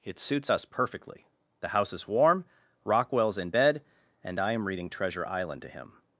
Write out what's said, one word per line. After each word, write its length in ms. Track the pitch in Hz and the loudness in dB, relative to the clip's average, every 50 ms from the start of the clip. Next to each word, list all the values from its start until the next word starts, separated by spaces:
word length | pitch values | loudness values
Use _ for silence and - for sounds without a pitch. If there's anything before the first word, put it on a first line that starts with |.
| _ | _
It 160 | 101 90 - | -10 -8 -6
suits 300 | - - 143 143 139 | -2 0 0 0 2
us 180 | - 107 85 - | 2 0 0 0
perfectly. 600 | _ - - 127 - - 95 - - - - _ _ _ _ _ _ _ _ | _ -2 -2 -2 -2 -2 -12 -14 -16 -20 -20 _ _ _ _ _ _ _ _
The 80 | - 85 | -8 0
house 240 | 107 104 101 - 95 | 0 0 0 0 -4
is 140 | 87 - | -8 -6
warm, 380 | - 104 117 147 160 175 190 175 _ _ _ _ _ _ _ _ | -2 2 4 6 6 4 2 -2 _ _ _ _ _ _ _ _
Rockwell's 520 | 104 104 117 127 _ 131 120 110 107 98 | 2 4 4 4 _ 2 2 2 2 0
in 120 | 98 90 | -2 -4
bed, 360 | 87 85 120 135 147 147 151 _ _ _ _ _ _ _ _ | 0 2 4 4 4 4 2 _ _ _ _ _ _ _ _
and 160 | - 95 90 92 | -10 -6 -4 -2
I 140 | 95 104 | 0 0
am 140 | 117 113 104 | 0 -2 -2
reading 220 | 95 95 90 90 | -2 -4 -4 -6
"Treasure 380 | 92 - - 98 92 85 90 82 | -8 -6 -4 -4 -4 -2 -4 -6
Island" 360 | - 92 92 92 82 73 65 | -4 -4 -4 -4 -4 -6 -10
to 80 | - 73 | -10 -14
him. 300 | - 71 62 - - _ _ _ _ | -14 -14 -16 -16 -20 _ _ _ _